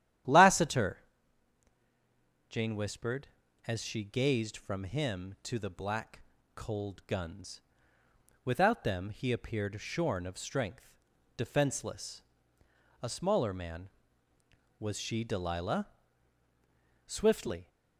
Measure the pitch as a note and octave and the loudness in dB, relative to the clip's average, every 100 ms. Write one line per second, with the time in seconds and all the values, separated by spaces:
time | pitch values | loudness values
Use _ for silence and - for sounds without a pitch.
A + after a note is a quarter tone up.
0 | _ _ - D#3 F#3+ - E3+ C#3 F#2+ - | _ _ 6 10 10 8 2 2 0 -2
1 | _ _ _ _ _ _ _ _ _ _ | _ _ _ _ _ _ _ _ _ _
2 | _ _ _ _ _ A#2 A2 G#2 G#2 - | _ _ _ _ _ -2 -2 0 -4 -4
3 | A#2 C3+ - _ _ _ - A2+ - A2+ | -4 -4 -8 _ _ _ -6 -4 -4 -6
4 | G2+ B2 C#3 B2+ A2 - - G2 F#2 B2+ | -2 2 2 2 0 -8 -6 -6 -4 -2
5 | C#3+ F#2 F#2 G2 - A#2+ G2+ F2+ G2 A2 | -2 -4 -8 -12 -8 -6 -6 -6 -4 -4
6 | A2+ - - _ _ - - G#2 G2+ F#2 | -6 -20 -20 _ _ -12 -6 -4 -4 -8
7 | - G2+ E2+ G2 F#2 - _ _ _ _ | -4 -4 -4 -10 -16 -18 _ _ _ _
8 | _ _ _ _ - B2 G3 A#3 A#2+ F#2 | _ _ _ _ -4 4 4 4 0 -2
9 | G2 - B2+ A#2 - A2 G#2 G2 - - | -4 -4 -2 -2 -2 -2 -2 -4 -6 -2
10 | E3 F#2+ F2+ F#2 - C#3 G#2 - - - | 0 -2 -4 -8 -4 -4 -4 -6 -20 -20
11 | _ _ _ - A#2+ D3 C#3+ - G2+ - | _ _ _ -6 -2 2 2 0 -8 -8
12 | - - _ _ _ _ _ _ _ _ | -12 -14 _ _ _ _ _ _ _ _
13 | A#2+ - F3 G#3 A2+ F#2 F2 E2 F#2+ _ | -8 -4 0 2 0 -2 -6 -10 -12 _
14 | _ _ _ _ _ - _ _ G#2+ G2+ | _ _ _ _ _ -20 _ _ -6 -4
15 | - A2+ A2+ A2+ F2 E2+ F2+ F3 G3+ _ | -4 -4 -2 -2 -2 -2 -2 -2 -4 _
16 | _ _ _ _ _ _ _ _ _ _ | _ _ _ _ _ _ _ _ _ _
17 | - - G#3 G#3+ B2+ F2 F#2 _ _ | -14 2 4 4 -2 -8 -10 _ _